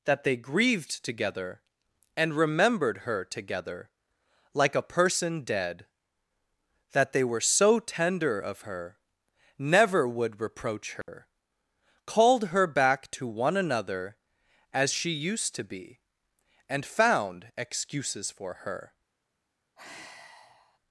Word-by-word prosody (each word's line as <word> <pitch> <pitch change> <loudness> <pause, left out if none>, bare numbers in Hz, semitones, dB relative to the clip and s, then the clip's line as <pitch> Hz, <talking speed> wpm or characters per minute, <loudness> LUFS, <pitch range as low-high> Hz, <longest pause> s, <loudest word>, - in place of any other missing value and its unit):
That 145 -1 +1
they 135 -2 +2
grieved 170 - 0
together, 90 -1 -5 0.6
and 160 0 +2
remembered 165 +9 +2
her - - -4
together, - - -9 0.6
like - - +3
a - - +1
person 175 -2 +1
dead; 85 -8 -4 1.1
that 135 -1 +2
they 135 - +3
were 120 -3 -2
so 210 - +7
tender 170 - -1
of 100 - -9
her, 90 -4 -11 0.6
never 185 - +5
would 115 -2 -4
reproach 110 0 -6
her, - - -15 0.8
called 230 +2 +5
her 190 -1 +3
back 135 -4 +2
to 130 - -7
one 115 - -1
another 110 - -3 0.6
as 135 0 +2
she 170 +4 -1
used 170 +8 -2
to 120 - -7
be, 95 -3 -15 0.7
and 140 +2 -3
found 105 - +1
excuses - - -5
for - - -11
her! - - -10
140 Hz, 110 wpm, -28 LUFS, 115-185 Hz, 1.1 s, so